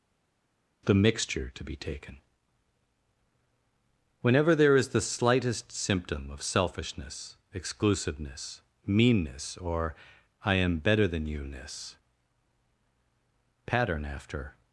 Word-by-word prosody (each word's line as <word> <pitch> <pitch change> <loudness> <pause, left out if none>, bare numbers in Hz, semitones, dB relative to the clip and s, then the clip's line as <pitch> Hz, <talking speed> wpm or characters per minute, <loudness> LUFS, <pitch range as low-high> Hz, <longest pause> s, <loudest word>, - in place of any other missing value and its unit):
The 105 - +5
Mixture 110 +4 +2
to - - -13
be - - -10
taken - - -11 2.0
whenever 145 +7 +5
there 150 -3 +7
is 130 0 +3
the 115 - +2
slightest 120 +1 +1
symptom 90 -10 -3
of 70 0 -14
selfishness, - - -4 0.2
exclusiveness, 80 -9 -3 0.2
meanness, 105 -4 +2
or 85 -2 -4 0.5
I 95 - +3
am 90 -3 +2
better 105 +6 +4
than 85 -3 -5
you 75 -2 -7
ness. 70 +1 -12 1.7
Pattern 115 -11 0
after 70 -1 -11
100 Hz, 100 wpm, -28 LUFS, 80-120 Hz, 2.0 s, there